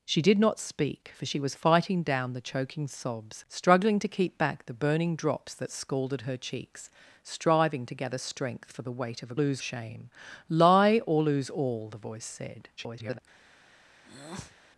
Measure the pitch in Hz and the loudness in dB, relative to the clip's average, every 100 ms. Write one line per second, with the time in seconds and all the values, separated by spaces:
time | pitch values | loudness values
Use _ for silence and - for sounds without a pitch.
0 | - - 156 208 220 - - - 143 - | 0 2 6 6 4 2 -10 -4 -4 -4
1 | - - - 151 139 - 165 170 170 180 | -16 -10 -6 -4 -4 0 4 4 4 -2
2 | 151 131 127 123 - 135 131 - 143 - | 0 0 -2 -6 -6 -4 -4 -6 -8 -6
3 | - 113 107 - - - - 185 220 208 | -6 -6 -10 -18 -14 0 6 6 6 0
4 | 196 - 180 _ 151 - - 117 147 156 | -2 -2 -2 _ -2 -2 -12 -2 0 2
5 | 170 156 151 123 - - 127 - - 135 | 0 0 -2 -2 -6 -12 -10 -10 -6 -4
6 | 131 135 113 127 - 123 - - - _ | -2 -4 -6 -8 -6 -8 -10 -18 -20 _
7 | - _ - - 170 160 160 147 120 139 | -20 _ -16 -2 4 4 4 0 -8 -6
8 | 131 127 - - 131 117 - - 120 123 | -6 -6 -8 -6 -6 -6 -14 -12 -10 -6
9 | 117 113 117 123 143 131 - 123 113 113 | -6 -8 -8 0 0 0 -6 -8 -10 -14
10 | 117 - - - _ 165 170 190 208 226 | -18 -20 -20 -20 _ 6 8 8 6 4
11 | - 156 156 143 127 - 131 113 107 107 | 4 2 4 2 -2 -4 -2 -4 -8 -10
12 | 113 110 - - - 113 - - 120 117 | -10 -10 -12 -12 -12 -12 -18 -14 -14 -10
13 | 117 196 _ _ _ _ _ _ _ _ | -10 -10 _ _ _ _ _ _ _ _
14 | - 127 147 190 - _ _ | -20 -20 -14 -14 -14 _ _